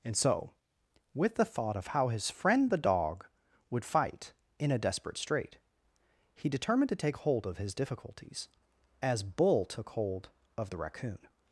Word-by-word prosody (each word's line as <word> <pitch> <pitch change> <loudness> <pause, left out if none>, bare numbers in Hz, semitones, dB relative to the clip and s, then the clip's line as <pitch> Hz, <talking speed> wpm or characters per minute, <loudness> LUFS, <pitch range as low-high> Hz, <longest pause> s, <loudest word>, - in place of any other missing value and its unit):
And 115 -3 -3
so, - - +3 0.6
with 210 - +2
the 225 - +5
thought 110 - -3
of 100 -1 -6
how 130 - +3
his 110 -4 -1
friend 260 +3 +5
the 190 - +4
dog 95 - +2 0.4
would - - -2
fight - - 0 0.3
in 150 -1 +1
a 130 - +3
desperate - - -2
strait, - - -2 0.8
he 150 - -2
determined 225 - +3
to - - +1
take 150 -5 0
hold 120 -8 +1
of 90 -2 -5
his 100 -1 -5
difficulties 135 -2 -6 0.5
as 125 -5 +2
Bull 95 -2 +4
took - - -9
hold 95 -4 -4 0.3
of 110 -4 -4
the 90 - -8
raccoon. 80 -1 -7
115 Hz, 165 wpm, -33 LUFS, 95-150 Hz, 0.8 s, the